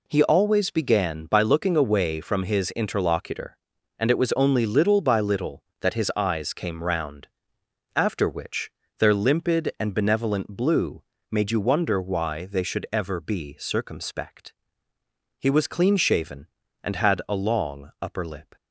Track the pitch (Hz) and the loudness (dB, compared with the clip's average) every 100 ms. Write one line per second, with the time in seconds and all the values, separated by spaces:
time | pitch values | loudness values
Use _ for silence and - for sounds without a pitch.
0 | _ 147 - 165 208 214 196 165 131 110 | _ 2 4 4 4 2 2 -2 4 4
1 | 87 78 80 107 110 147 190 165 120 104 | 4 -4 0 2 4 2 2 2 2 2
2 | 85 78 - 98 92 101 92 - 107 104 | 2 -2 -2 -2 0 0 0 -4 -2 0
3 | 90 82 - 101 - _ _ _ _ _ | 2 0 -2 -8 -8 _ _ _ _ _
4 | 117 104 127 - 139 131 110 117 175 208 | 0 2 2 2 4 4 4 2 4 2
5 | 143 113 104 98 85 71 _ _ 95 117 | 2 2 2 -2 -2 -8 _ _ -4 -2
6 | 107 - 98 82 76 - 90 82 85 82 | -2 -2 -2 -2 -6 -8 -8 -4 -2 -2
7 | 76 73 - _ _ _ _ _ _ 139 | -4 -10 -20 _ _ _ _ _ _ -2
8 | 202 - 90 76 - - - _ _ _ | -2 0 -2 -2 -8 -10 -10 _ _ _
9 | 110 104 110 156 175 165 147 - 107 98 | 2 4 2 2 0 0 -2 -4 -4 0
10 | 104 110 113 101 - 101 131 156 82 - | 2 2 0 -2 -4 -2 0 2 0 -6
11 | _ _ _ 107 104 113 101 151 147 98 | _ _ _ -2 0 0 2 0 2 -2
12 | 92 90 80 78 92 98 90 104 92 110 | 0 -2 -2 -4 -4 -4 -2 -6 -4 -4
13 | 95 90 78 101 73 69 - 113 - 82 | -2 -6 -4 -6 -6 -12 -6 -4 -6 -12
14 | - - 73 _ - _ _ _ _ _ | -10 -10 -12 _ -20 _ _ _ _ _
15 | _ _ _ _ 139 143 - - 185 202 | _ _ _ _ 2 2 0 0 2 2
16 | - 90 80 71 76 _ _ _ - 95 | 2 0 0 -12 -16 _ _ _ -8 0
17 | 107 95 - 101 98 113 76 71 71 _ | 2 0 -2 -2 0 0 -2 -6 -14 _
18 | 95 - 85 73 - - _ | -8 -6 -6 -8 -14 -20 _